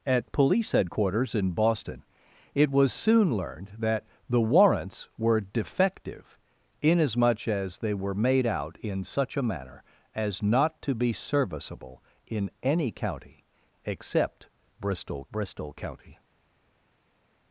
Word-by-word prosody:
At 125 -3 +1
police 145 +11 +3
headquarters 105 +7 +1
in 95 -4 +1
Boston 110 +4 0 0.5
it 145 0 +4
was 135 -1 +5
soon 220 - +4
learned 95 +1 -7
that 110 -1 0 0.2
the 120 -1 +3
warrants 120 - +4
were 115 0 +3
defective, 115 - -3 0.4
inasmuch 120 -9 +3
as 100 -4 -2
they 110 -2 -2
were 100 -1 -3
made 130 +5 +3
out 80 -8 -2
in 95 -3 -4
such 140 0 -2
a 140 - +1
manner 70 - -5 0.3
as 105 -2 -3
not 135 +9 +2
to 140 - -1
be 120 0 0
serviceable 75 - -4 0.2
in 100 -3 -3
any 140 -1 +1
County - - -7 0.4
except - - -2 0.3
Bristol 95 -8 -4
Bristol 95 -8 -5
County. - - -11
110 Hz, 125 wpm, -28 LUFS, 100-135 Hz, 0.5 s, was